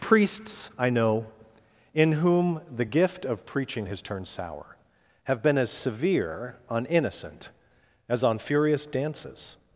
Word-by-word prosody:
Priests, 215 0 +3
I 125 0 +2
know, 115 -2 +2 0.7
in 155 0 +5
whom 175 0 +3
the 120 0 0
gift 180 +9 +1
of 115 -7 -4
preaching 125 -6 -4
has 95 -3 -8
turned 95 -4 -8
sour, - - -11 0.5
have 135 -4 -1
been 145 -2 +5
as 125 -4 +2
severe 130 - -1
on 115 +1 -1
innocent 165 +2 -1 0.6
as 120 +1 0
on 110 -3 +3
furious 150 +1 +2
dances. 150 +1 -6
140 Hz, 135 wpm, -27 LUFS, 115-170 Hz, 0.7 s, in